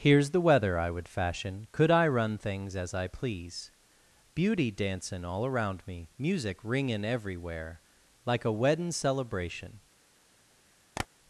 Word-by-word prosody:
Here's 145 -1 +7
the 180 - +4
weather 120 - +6
I 85 +1 0
would 85 0 -7
fashion 95 +3 -4
could 155 +2 +5
I 170 0 +8
run 110 -6 +1
things 100 -1 -6
as 90 -2 -5
I 90 -1 -3
please 90 -2 -7 0.6
Beauty 165 - +2
dancin' 95 -2 -4
all 95 +8 -3
around 110 -9 -2
me, 85 -3 -12
music 145 - -1
ringin' 120 -2 -1
everywhere, 85 -8 -5 0.4
Like 120 -1 0
a 115 - +3
weddin' 150 +10 +2
celebration. 115 - -3
105 Hz, 135 wpm, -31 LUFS, 90-135 Hz, 0.6 s, I